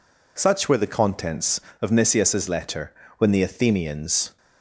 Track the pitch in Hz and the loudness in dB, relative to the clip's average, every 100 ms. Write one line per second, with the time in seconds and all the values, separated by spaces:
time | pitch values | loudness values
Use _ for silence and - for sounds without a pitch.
0 | _ _ _ - 190 202 - 127 101 - | _ _ _ -2 0 0 0 2 2 2
1 | 104 95 85 78 - - - - 107 113 | 0 0 -6 -4 -4 -4 -8 -8 0 2
2 | 110 117 95 104 90 82 - 82 76 _ | 4 2 0 -2 -2 -6 -6 -10 -10 _
3 | - _ 110 98 92 - 123 98 80 73 | -20 _ 2 2 0 0 0 2 -2 -8
4 | 80 - - _ _ _ | -4 -4 -6 _ _ _